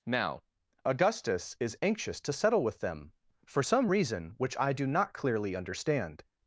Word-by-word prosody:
Now, -, -, 0 dB, 0.4 s
Augustus -, -, +1 dB
is 115 Hz, -3 st, -3 dB
anxious 210 Hz, +4 st, -1 dB
to 145 Hz, -, -2 dB
settle 210 Hz, +7 st, +4 dB
with -, -, -2 dB
them, 75 Hz, -4 st, -6 dB, 0.3 s
for 140 Hz, -, 0 dB
some 230 Hz, -, +4 dB
reason 130 Hz, -, 0 dB
which 130 Hz, +1 st, -2 dB
I 140 Hz, +1 st, +3 dB
do 140 Hz, 0 st, -1 dB
not 195 Hz, +8 st, +2 dB
clearly 105 Hz, -8 st, -1 dB
understand. 90 Hz, -, -3 dB
135 Hz, 160 wpm, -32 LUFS, -, 0.4 s, settle